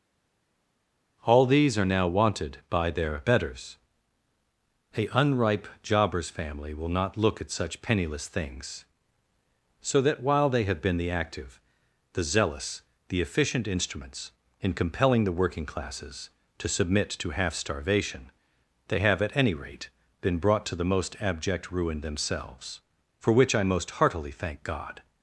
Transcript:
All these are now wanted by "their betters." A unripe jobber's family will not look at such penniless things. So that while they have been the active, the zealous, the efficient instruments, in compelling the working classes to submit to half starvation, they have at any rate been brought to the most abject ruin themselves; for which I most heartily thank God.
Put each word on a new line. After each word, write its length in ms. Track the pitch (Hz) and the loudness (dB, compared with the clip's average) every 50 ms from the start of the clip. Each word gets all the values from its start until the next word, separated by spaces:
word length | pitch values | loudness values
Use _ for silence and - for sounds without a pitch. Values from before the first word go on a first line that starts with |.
| _ _ _ _ _ _ _ _ _ _ _ _ _ _ _ _ _ _ _ _ _ _ _ _ - | _ _ _ _ _ _ _ _ _ _ _ _ _ _ _ _ _ _ _ _ _ _ _ _ 4
All 220 | 113 117 127 135 | 6 6 8 8
these 320 | 123 135 147 147 143 107 | 6 6 4 4 4 2
are 80 | 104 95 | 2 2
now 220 | 92 95 95 92 | 2 4 2 2
wanted 520 | 87 85 98 113 110 98 - 85 71 - - _ _ | 2 4 4 4 2 2 0 -6 -8 -8 -14 _ _
by 220 | - 87 85 85 | 0 0 0 0
"their 280 | 78 85 82 78 76 73 | 0 -2 -2 -2 -4 -2
betters." 580 | - 120 123 113 - 71 67 - - - - _ _ _ _ _ _ _ _ _ _ _ _ _ _ _ _ _ _ _ _ _ _ _ - | 2 2 2 2 2 -2 -8 -12 -16 -18 -18 _ _ _ _ _ _ _ _ _ _ _ _ _ _ _ _ _ _ _ _ _ _ _ -4
A 120 | - 107 95 110 | -4 -4 0 2
unripe 540 | 123 143 147 135 123 117 107 107 101 - - - _ _ | 2 2 2 2 2 2 2 2 0 -4 -12 -20 _ _
jobber's 460 | - 107 107 107 98 - 87 80 - | 2 4 4 4 4 2 -4 -6 -6
family 440 | - - 82 76 71 73 73 76 76 | -8 -8 -8 -8 -8 -10 -10 -10 -8
will 160 | 76 80 85 | -6 -4 -2
not 280 | 87 92 95 95 - | 0 0 -2 -2 0
look 240 | 107 104 107 - - | 2 2 2 2 0
at 100 | - - | -10 -10
such 300 | - - 90 82 - - | -6 -6 -6 -6 -6 -10
penniless 480 | - - 117 98 87 78 76 73 - - | -2 -2 0 0 0 -2 -6 -8 -10 -6
things. 560 | - 98 80 69 64 69 - - - - - _ _ _ _ _ _ _ _ _ _ _ _ _ _ _ _ _ _ _ | -6 -6 -6 -6 -10 -12 -14 -14 -14 -16 -18 _ _ _ _ _ _ _ _ _ _ _ _ _ _ _ _ _ _ _
So 200 | - - - 143 | -8 0 2 2
that 220 | 127 143 143 - 123 | 2 2 0 0 0
while 260 | 139 143 147 147 139 | 0 2 2 2 2
they 140 | 123 120 107 | 2 2 2
have 160 | 95 95 - | 0 -2 0
been 160 | - 95 87 | 0 0 0
the 140 | 85 87 87 | 0 0 -2
active, 500 | 87 87 80 - - - 69 67 - _ _ _ _ _ _ _ _ _ _ _ _ | -2 -2 -4 -4 -8 -14 -14 -14 -18 _ _ _ _ _ _ _ _ _ _ _ _
the 100 | 92 85 | -4 -4
zealous, 600 | 76 92 107 104 82 71 67 - - - - _ _ _ _ _ _ | 2 4 4 4 2 0 -6 -10 -10 -12 -12 _ _ _ _ _ _
the 120 | 95 90 | -2 -2
efficient 460 | 82 - - 156 143 - - 123 104 | -2 0 2 0 0 2 0 -4 -2
instruments, 640 | 107 92 90 - - - 73 67 67 - - - - _ _ _ _ _ _ | -2 -2 -2 -2 -4 -6 -12 -12 -12 -14 -14 -16 -16 _ _ _ _ _ _
in 120 | - 95 82 | -2 -2 0
compelling 520 | - 92 85 - - 135 135 127 117 107 | 0 -2 -2 0 2 4 4 4 4 4
the 80 | 95 85 | 2 2
working 320 | 85 92 87 - - 76 | 2 0 0 0 -6 -10
classes 680 | - - - 69 - - - 73 71 71 - - - _ _ _ _ _ _ | -8 -8 -8 -8 -8 -12 -14 -14 -14 -14 -16 -16 -18 _ _ _ _ _ _
to 100 | - - | -4 -4
submit 400 | - - 101 85 95 104 95 - | 0 0 2 2 4 2 2 0
to 200 | - - - 87 | -6 -8 -6 -6
half 240 | 78 95 92 85 - | -2 0 0 0 -2
starvation, 760 | - - - 78 71 71 90 104 104 92 - - 65 64 - _ _ _ _ _ _ _ _ _ _ _ | -4 -6 -6 -8 -4 0 0 2 2 0 -2 -10 -12 -16 -20 _ _ _ _ _ _ _ _ _ _ _
they 120 | - - 87 | -4 -2 2
have 220 | 98 107 98 85 | 4 4 4 2
at 140 | 104 104 - | 0 0 2
any 200 | 147 135 113 82 | 2 2 2 0
rate 340 | 71 71 - - - - - _ _ _ _ _ _ | -2 -8 -14 -14 -14 -16 -16 _ _ _ _ _ _
been 180 | - 98 90 82 | -2 0 0 2
brought 260 | 85 104 107 104 - | 2 2 2 2 0
to 80 | - 98 | -6 -4
the 100 | 85 87 | -2 0
most 360 | 92 98 95 87 - - - | 0 2 0 0 -4 -8 -4
abject 500 | 113 98 87 78 - 98 90 85 - - | -4 -4 -4 -2 -2 -2 -2 -4 -4 -6
ruin 300 | 90 90 87 82 78 76 | -4 -2 -2 -2 -4 -4
themselves; 800 | 76 78 76 - - - 95 76 - - - - - - - - _ _ _ _ _ _ _ _ | -6 -8 -6 -6 -4 -4 -4 -6 -6 -12 -14 -16 -14 -16 -16 -16 _ _ _ _ _ _ _ _
for 140 | - 123 110 | 2 4 6
which 220 | 120 131 127 - | 6 6 6 4
I 80 | 113 98 | 2 4
most 280 | 95 95 85 - - | 4 2 2 0 -4
heartily 400 | - - 160 139 - 85 73 73 | 0 2 2 2 2 -2 -8 -8
thank 320 | 73 - - 82 76 - _ | -10 -8 -8 -8 -8 -8 _
God. 380 | - 80 73 - - - - _ _ _ _ | -8 -8 -8 -8 -12 -14 -16 _ _ _ _